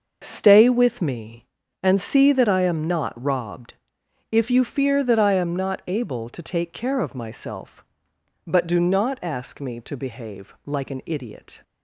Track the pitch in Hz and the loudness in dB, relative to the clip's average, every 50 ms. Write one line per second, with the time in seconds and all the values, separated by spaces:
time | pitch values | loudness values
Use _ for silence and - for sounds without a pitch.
0 | _ _ _ _ - - - - - 202 202 208 233 254 247 240 247 247 - - | _ _ _ _ -16 -14 -14 2 6 8 10 10 8 8 6 4 2 2 2 0
1 | 180 143 127 117 107 110 113 117 _ _ _ _ _ _ _ _ - 190 190 196 | -2 -2 -2 -6 -10 -14 -16 -20 _ _ _ _ _ _ _ _ 2 2 2 2
2 | - - - 269 277 285 277 262 240 220 190 185 185 180 165 156 156 165 175 165 | 0 0 2 4 4 6 4 4 2 2 2 2 2 0 0 -2 -2 -2 -2 -2
3 | 127 - - 120 123 139 139 127 117 107 90 - 117 - - _ _ _ _ _ | -2 -4 -6 -4 -2 -2 -2 -2 -4 -8 -10 -12 -14 -20 -20 _ _ _ _ _
4 | _ _ _ _ _ _ - 226 220 - 247 254 247 - - 285 277 285 277 285 | _ _ _ _ _ _ 0 0 0 2 2 2 0 0 -2 -2 0 2 0 0
5 | 269 247 233 220 208 202 196 185 180 170 170 180 190 190 190 - _ - 185 226 | 2 2 2 2 2 2 2 0 0 -2 -2 -4 -4 -4 -6 -8 _ -6 -4 -4
6 | 247 170 135 117 113 120 - - 156 - - 170 175 170 - - - 254 277 262 | -4 -4 -6 -6 -6 -8 -10 -12 -10 -4 -4 -4 -4 -4 -8 -8 -4 -4 -2 -2
7 | 180 135 - 127 117 110 110 - - 127 107 95 - - _ - _ _ _ _ | -4 -4 -6 -8 -8 -8 -10 -10 -10 -8 -8 -8 -10 -14 _ -20 _ _ _ _
8 | _ _ _ _ _ _ _ _ _ 170 151 175 170 165 175 175 175 175 190 190 | _ _ _ _ _ _ _ _ _ 0 0 0 2 2 2 2 2 2 2 2
9 | 220 262 269 - - 170 143 123 120 - - - 143 127 117 117 113 - 151 123 | 0 0 -4 -4 -6 -6 -6 -6 -6 -10 -10 -8 -8 -8 -8 -8 -8 -10 -8 -6
10 | 131 131 107 123 117 110 101 - 98 - - _ _ 147 147 139 135 - 139 131 | -6 -8 -8 -10 -10 -10 -10 -12 -14 -18 -20 _ _ -6 -6 -6 -4 -6 -8 -10
11 | - - 165 139 127 107 104 - _ - - - _ _ _ _ | -6 -6 -6 -6 -6 -10 -14 -14 _ -18 -18 -18 _ _ _ _